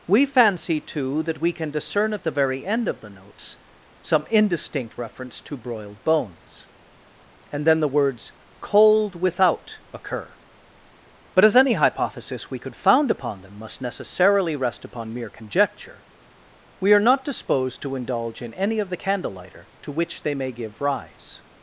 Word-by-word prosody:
We 210 +10 +5
fancy, 210 - +4
too, 145 +1 -3
that 160 -2 -5
we 170 +1 +1
can 160 -2 -6
discern 205 +8 +1
at 210 - -6
the 160 - -1
very 135 -2 -1
end 225 +3 -1
of - - -4
the 105 - -13
notes, 100 0 -5 0.4
some 150 -1 +1
indistinct 170 - +2
reference 125 +1 -4
to 145 - -9
'broiled 110 -3 -10
bones'; 150 - -2 0.8
and 145 +1 -4
then 160 0 +5
the 150 - +2
words 140 -4 0 0.3
'cold' 215 -1 +4
'without' 185 +1 0
occur: - - -9 1.0
but 185 +3 +8
as 215 - +5
any 260 -1 +7
hypothesis - - -1
we - - -6
could - - -11
found 285 -5 +4
upon 95 -3 -6
them 100 0 -18
must 110 +2 -4
necessarily 180 +7 +2
rest 130 -4 -2
upon 115 -2 -9
mere 120 -2 -7
conjecture, 115 - -2 0.8
we 200 +2 +5
are 205 - +7
not 255 +5 +4
disposed 130 - 0
to 135 -1 -5
indulge 120 -3 -5
in 120 -2 -9
any 205 +4 -1
of 205 -3 -3
the 180 - -4
candlelighter 165 - -5
to - - -9
which 165 +3 -3
they 150 - -1
may 130 -2 -4
give 115 -1 -10
rise. 140 -1 -5
150 Hz, 165 wpm, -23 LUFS, 120-200 Hz, 1.0 s, but